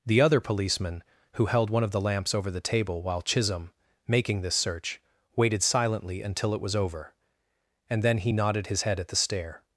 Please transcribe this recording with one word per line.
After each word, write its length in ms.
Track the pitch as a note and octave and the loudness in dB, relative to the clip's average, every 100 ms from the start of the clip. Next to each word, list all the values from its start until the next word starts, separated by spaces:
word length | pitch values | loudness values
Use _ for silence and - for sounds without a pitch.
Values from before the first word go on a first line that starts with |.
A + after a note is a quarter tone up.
The 160 | A#2 A2 | 4 6
other 180 | D3+ C#3+ | 6 4
policeman, 640 | - G2+ G2 - F2+ F2 _ _ _ | 2 0 0 -2 -4 -6 _ _ _
who 120 | - | -2
held 240 | G#2 A#2+ A2 | 2 2 2
one 140 | A2+ | 0
of 80 | A2 | 0
the 100 | G2+ | 0
lamps 320 | G2+ G2 F#2+ | 0 0 0
over 180 | G#2 G2 | -2 -2
the 100 | F2+ | -6
table 400 | - A2+ G2+ E2+ | -2 0 0 -4
while 200 | F#2 F2 | -4 -4
Chisholm 500 | - B2+ G#2+ F2+ F2 _ _ _ - | 0 0 0 -2 -8 _ _ _ 0
making 340 | A#2+ - G#2 | 0 2 -2
this 140 | F2+ | -2
search, 460 | - - E2 - - _ _ _ | -2 -2 -4 -8 -12 _ _ _
waited 280 | - A#2 G#2+ | 2 2 2
silently 580 | - B2+ A#2 A2 F2+ F#2 | 2 2 0 -2 -6 -8
until 320 | G#2 F#2 A2 | -6 -2 -2
it 80 | G#2+ | -2
was 140 | G2+ | -2
over, 380 | G#2 F#2+ D#2+ D2 _ _ _ _ _ _ _ _ | 0 0 -4 -14 _ _ _ _ _ _ _ _
and 140 | A2+ | 0
then 140 | A#2 A2+ | 2 2
he 140 | A#2 | 2
nodded 360 | G#2+ G#2 G#2+ G2+ | 2 2 0 -2
his 160 | G2 | -4
head 200 | A2 F#2+ | -2 -4
at 80 | F2+ | -2
the 80 | - | -2
stair. 460 | - G2 E2 - _ | -2 -4 -6 -14 _